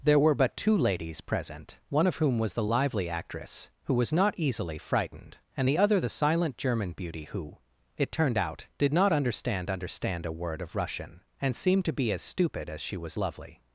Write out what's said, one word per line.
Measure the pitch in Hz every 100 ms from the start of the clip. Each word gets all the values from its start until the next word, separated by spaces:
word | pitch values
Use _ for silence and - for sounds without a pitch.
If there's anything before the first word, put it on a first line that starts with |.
There | 143 147
were | 151
but | 131 127 -
two | -
ladies | 208 117 90 82 78
present; | - 98 - - - - _
one | 143 180
of |
whom | - 151 120
was | 113
the | -
lively | 107 117 139 113 87
actress, | 85 - - - - - _
who | -
was | 123 120
not | 160 202
easily | 202 151 110 87 78
frightened, | - 120 87 - 76 - _
and | - 131
the | 151
other | 202 202
the | 123
silent | - 147 165 165 -
German | 135 117 95
beauty | 82 87 80 78
who, | 101 76 - _ _ _ -
it | 139
turned | - 151 104
out, | 85 76 - _
did | 143
not | 156 196
understand | 151 131 - - 95 90
understand | 95 87 - 110 87
a | 82
word | 82 85 78
of | 85 104
Russian, | 87 - 78 78 _ _
and | - -
seemed | 185 190 175
to | 131
be | 120
as | 92
stupid | - - 175 87 76
as | 78
she | - 92
was | 80 -
lovely. | 92 76 73 78 _